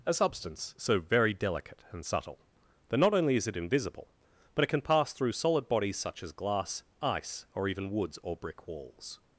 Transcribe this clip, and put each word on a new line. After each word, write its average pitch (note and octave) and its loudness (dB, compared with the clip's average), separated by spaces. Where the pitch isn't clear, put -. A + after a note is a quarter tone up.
A E3 0
substance - -2
so G#2+ 2
very A2 4
delicate F#2 -4
and E2+ -10
subtle, - -4
that A#2 0
not F#3+ 6
only D#3+ 4
is A2 2
it G2+ -6
invisible, F2+ -2
but D3+ 2
it C#3+ 2
can D3 0
pass D#3 4
through B2 0
solid D#3+ 0
bodies G2+ 2
such - -6
as E2 -8
glass, F#2+ -2
ice, - -4
or G2 0
even F#2+ -2
woods G2 -2
or E2+ -4
brick - -10
walls. C#2+ -12